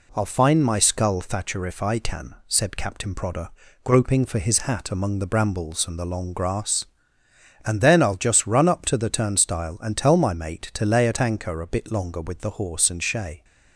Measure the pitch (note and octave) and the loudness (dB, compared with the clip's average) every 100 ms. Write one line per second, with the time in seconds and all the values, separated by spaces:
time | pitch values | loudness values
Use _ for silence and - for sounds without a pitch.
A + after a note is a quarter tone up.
0 | _ - G2+ - C3 D#3+ C3 G#2+ - - | _ -6 -4 4 4 6 4 2 2 2
1 | G#2+ F#2 - G2+ - G2+ F2+ - G2+ A#2 | 2 0 -4 -6 -4 -6 -6 -4 -2 0
2 | - - - - - - F#2+ - - - | -2 -4 -12 -18 -2 -2 -2 -4 -6 -6
3 | G#2 F2+ F#2+ F2 F2 - - _ - B2+ | -8 -6 -6 -6 -10 -14 -20 _ 4 4
4 | B2 C3 B2 A2 F#2+ A2 - A#2 - F#2+ | 6 0 0 -2 0 0 0 -4 -4 -4
5 | G2+ G2+ F#2 A2 G#2+ F2+ D#2+ F2+ - E2+ | -2 -2 0 0 0 -2 -6 -6 -6 -4
6 | F2 F2+ F2+ F2+ F2+ G2+ G#2 - - _ | -6 -4 -6 -4 -2 -2 -2 -4 -6 _
7 | _ _ _ _ - _ - G#2+ C3 E3+ | _ _ _ _ -20 _ -4 2 6 6
8 | A#2 F#2+ A#2+ - - A#2+ E3+ E3 - A#2+ | 4 0 2 2 2 4 4 2 -2 -2
9 | A2 - G#2+ G2 - E2+ E2 E2 A2+ G#2+ | -2 -2 -2 0 0 -2 -6 -6 -6 0
10 | C#3 F3 B2+ E2+ D#2+ E2 - - G#2+ A#2 | 4 4 4 -2 -6 -8 -12 -4 2 4
11 | A#2 G#2+ B2 A2 - D#2+ E2+ A#2 - A2 | 2 2 0 -2 -4 -6 -4 -6 -4 -4
12 | F2+ E2+ E2 F2 G#2 - F#2+ D#2+ - F2 | -4 -6 -8 -6 -6 -6 -6 0 0 0
13 | - A#2 F2+ D#2 _ _ _ | -4 -4 -8 -12 _ _ _